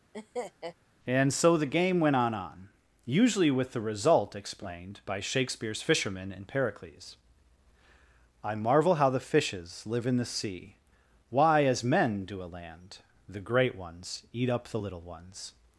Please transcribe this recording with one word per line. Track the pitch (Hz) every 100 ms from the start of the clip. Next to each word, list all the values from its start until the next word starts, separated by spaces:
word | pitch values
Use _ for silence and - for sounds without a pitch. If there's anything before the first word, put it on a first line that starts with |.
| _ 208 214 240 202 _ 170 - _ _ -
And | 131 135
so | - 170 170
the | 143
game | 156 185 180
went | 151 135
on | 120
on, | 110 85 78 95 _ _ _ -
usually | 151 247 202 156
with | 131 127
the | 123
result | 110 104 143 151 104 101
explained | - - 98 87 92 101
by | - 98
Shakespeare's | - 135 123 - 113 110
fisherman | - 160 113 92 95
in | 95
Pericles: | 98 135 120 - 85 - - - _ _ _ _ _ _ _ _ _ _ _ _
I | 107
marvel | 107 110 147 160
how | 160 135
the | 127
fishes | - 151 - 95 85 -
live | 107 120 120
in | 123
the | 117
sea', | - 110 90 98 _ _ _ _ _ _
Why, | 120 160 151
as | 139 123
men | 120 175 143 101
do | 92 98
a | 90
land: | 87 85 82 92 - _ _ -
the | 98
great | 98 123 127
ones | 95 87 85 92 - _
eat | 117 123
up | 120 -
the | 113
little | 101 90
ones.' | 87 82 87 95 - _ _